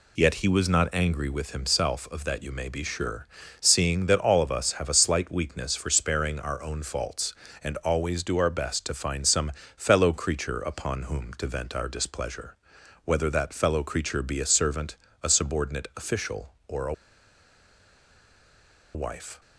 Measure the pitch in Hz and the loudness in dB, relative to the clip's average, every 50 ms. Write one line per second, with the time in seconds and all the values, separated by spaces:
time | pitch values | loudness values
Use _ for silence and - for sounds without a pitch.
0 | _ _ _ - 80 80 - - - 98 90 98 92 87 90 85 85 - - 90 | _ _ _ 4 4 4 4 4 2 4 4 4 4 4 4 4 4 4 2 2
1 | 90 87 82 71 73 67 67 71 69 - - 69 69 - - - 85 71 64 - | 2 2 2 0 -2 -2 -2 -4 -6 -6 -8 -6 0 0 2 2 2 0 -2 -4
2 | - - - 73 69 71 69 - - 71 67 65 64 67 65 69 73 - - - | -8 -10 -10 -6 -4 -4 -4 -4 -6 -8 -8 -8 -8 -8 -6 -6 -6 -6 -4 -4
3 | 71 58 55 57 - _ - - - - - - - - - - 87 85 85 90 | -4 -6 -6 -10 -14 _ -20 -20 -20 -20 -16 0 4 4 4 6 4 4 2 2
4 | 92 92 98 - - 117 101 87 80 69 64 62 - - - - 71 65 - - | 4 4 4 4 6 6 6 6 4 2 0 -2 -2 -4 -4 -4 -4 2 4 4
5 | - - 85 87 92 - 85 87 80 73 - - 64 67 - - - - - - | 4 6 4 0 0 -2 -2 -2 -2 -4 -4 -10 -6 -4 -6 -4 -2 2 2 2
6 | - 78 78 78 76 76 76 71 - 73 71 - 76 80 78 76 73 - - 67 | 2 2 0 0 0 0 -4 -4 -4 -6 -6 -4 -4 -6 -6 -6 -6 -4 -4 -4
7 | 58 - - - - - - - - - - - - 73 76 - - 82 85 82 | -4 -4 -4 -6 -6 -6 -6 -12 -20 -20 -20 -8 -8 -6 -6 -2 0 2 2 2
8 | 85 85 87 87 85 - 90 90 87 85 82 85 69 64 - - - - - - | 2 0 -2 -2 0 0 2 4 2 2 2 0 -4 -2 -4 -6 -4 -6 -8 -4
9 | - 73 69 69 69 - - 82 76 76 - - - - - - - - 104 95 | -4 -4 -4 0 0 2 2 2 0 -2 -6 -8 -16 -20 -16 -4 6 6 8 8
10 | 92 87 82 - - 92 78 76 - - 62 58 - - - - - 71 67 67 | 8 4 4 2 -2 -2 -2 -2 -4 -6 -6 -4 -6 -6 -8 -6 -6 -4 -4 -4
11 | 64 64 78 69 60 58 67 - - 65 65 65 60 60 - 62 62 62 - - | -4 -4 -4 -4 -4 -8 -8 -8 -8 -6 -4 -6 -8 -6 -6 -6 -6 -6 -4 -6
12 | - - - - 60 58 - - - - - _ _ _ - - - - - _ | -6 -6 -4 -8 -8 -6 -8 -12 -12 -14 -18 _ _ _ -20 -20 -20 -20 -20 _
13 | _ - 80 76 78 78 69 73 71 - - - - 80 78 76 73 - - 82 | _ 0 0 2 2 2 2 0 -2 -2 -2 2 2 4 4 2 0 0 -2 -2
14 | 76 - - 71 64 65 73 67 67 - - - 82 76 73 78 76 71 - _ | -2 0 -2 -2 -2 -2 -2 -2 0 2 2 4 2 2 0 -2 -6 -8 -10 _
15 | _ _ _ _ - 82 - - 78 71 80 76 73 69 76 67 - - _ - | _ _ _ _ 0 2 2 2 2 0 0 -2 -2 -2 -4 -8 -8 -10 _ -12
16 | - - 113 107 - - 53 50 - - _ _ _ - 76 69 65 69 78 - | -6 -4 -4 -4 -4 -6 -8 -8 -10 -14 _ _ _ -8 -6 -4 -4 -4 -6 -8
17 | _ _ _ _ _ _ _ _ _ _ _ _ _ _ _ _ _ _ _ _ | _ _ _ _ _ _ _ _ _ _ _ _ _ _ _ _ _ _ _ _
18 | _ _ _ _ _ _ _ _ _ _ _ _ _ _ _ _ _ _ - 80 | _ _ _ _ _ _ _ _ _ _ _ _ _ _ _ _ _ _ -8 -6
19 | 69 58 - - - - - - _ _ _ | -6 -6 -6 -10 -14 -16 -16 -18 _ _ _